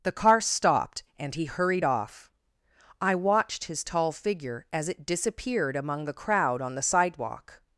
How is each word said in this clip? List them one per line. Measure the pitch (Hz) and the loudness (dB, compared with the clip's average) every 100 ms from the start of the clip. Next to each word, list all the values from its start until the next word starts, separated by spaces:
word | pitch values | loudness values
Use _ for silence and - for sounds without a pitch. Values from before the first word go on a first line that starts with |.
The | 185 | -4
car | - 220 226 | 4 6 6
stopped, | - - 180 139 - - - _ | 4 2 4 4 0 -10 -18 _
and | 143 | -8
he | 143 | -4
hurried | 156 - 180 185 | -6 0 0 2
off. | 156 120 104 - - _ _ _ _ _ - _ | 2 0 -2 -12 -20 _ _ _ _ _ -20 _
I | 190 | 0
watched | 185 190 214 - - | 2 2 2 0 -8
his | - 156 | -8 -8
tall | - 170 165 | -2 0 0
figure | 151 208 185 135 120 - | 0 -4 -4 -6 -10 -6
as | 160 156 | -4 -4
it | 180 | -6
disappeared | 147 175 226 - 254 240 139 | -4 -2 -2 -4 -4 -2 0
among | 139 147 147 | -2 -4 -4
the | 147 | -6
crowd | 143 - 202 143 123 | -6 0 2 2 0
on | 131 | -4
the | 131 | -4
sidewalk.... | - 180 180 156 113 113 - - _ | 0 2 2 -2 -8 -8 -16 -20 _